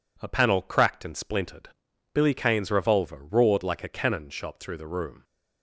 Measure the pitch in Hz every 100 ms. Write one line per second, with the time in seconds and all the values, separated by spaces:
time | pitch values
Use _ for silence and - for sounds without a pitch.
0 | _ _ - - 123 95 - - 117 -
1 | 85 76 - 107 90 76 - _ _ _
2 | _ 147 151 135 120 110 98 101 104 101
3 | 85 73 73 113 117 101 92 85 - -
4 | 131 92 73 - 80 - - 82 78 90
5 | 78 60 _ _ _ _